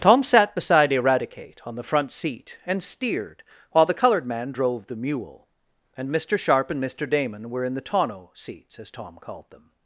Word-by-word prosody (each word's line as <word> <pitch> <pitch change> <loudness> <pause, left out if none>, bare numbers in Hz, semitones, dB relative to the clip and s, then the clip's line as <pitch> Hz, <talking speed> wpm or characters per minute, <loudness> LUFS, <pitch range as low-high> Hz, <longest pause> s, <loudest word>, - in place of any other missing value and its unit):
Tom 225 +8 +7
sat 235 -6 +5
beside 150 -4 +5
Eradicate 130 -1 -1
on 120 -1 -11
the 120 - -9
front 145 -1 -1
seat, 145 -8 -1
and 185 +2 -3
steered, 255 - -1 0.3
while 160 0 +6
the 180 - -1
colored 235 - +2
man 120 +2 -6
drove 125 -5 -3
the 125 - -10
mule, 130 +3 -8 0.5
and 130 +1 -8
Mister 160 +7 -1
Sharp 135 -2 +2
and 145 -5 -5
Mister 130 +3 -4
Damon 115 -6 -3
were 125 +1 -5
in 125 0 -4
the 135 - -9
"tonneau" 105 - -3
seats - - -8
as - - -7
Tom - - -15
called - - -16
them. - - -27
135 Hz, 195 wpm, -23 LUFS, 125-180 Hz, 0.5 s, Tom